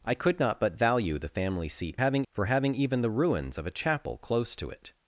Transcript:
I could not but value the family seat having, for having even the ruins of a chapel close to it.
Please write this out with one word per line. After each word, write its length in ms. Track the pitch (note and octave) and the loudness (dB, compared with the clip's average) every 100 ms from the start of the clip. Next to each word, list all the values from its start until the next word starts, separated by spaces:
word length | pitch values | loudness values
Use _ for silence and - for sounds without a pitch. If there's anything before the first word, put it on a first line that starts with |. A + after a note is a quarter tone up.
I 120 | - | -2
could 240 | B2+ F3+ F3+ | 2 2 2
not 200 | B2 - | 0 2
but 140 | G#2+ | 0
value 460 | E2+ A#2 B2 F#2+ D2+ | 2 2 4 0 -2
the 100 | D#2 | -4
family 400 | - F#2+ F#2 D#2+ | -2 -2 -2 0
seat 320 | - E2+ | -2 -2
having, 300 | D2+ C3+ C#3 C3+ | 0 0 0 -2
for 140 | - | -2
having 300 | A2 C3+ C#3 | 0 2 2
even 260 | B2+ C#3 B2+ | 0 0 2
the 100 | A#2 | 0
ruins 480 | A2 E3+ G2 C2+ G2+ | 2 2 0 -2 -6
of 80 | D#2+ | -6
a 40 | |
chapel 460 | - D#3+ D3 - - | -4 -2 -2 -4 -10
close 380 | - A#2 A#2+ - | -2 -2 0 -6
to 120 | C2+ | -8
it. 240 | C2 - _ | -10 -18 _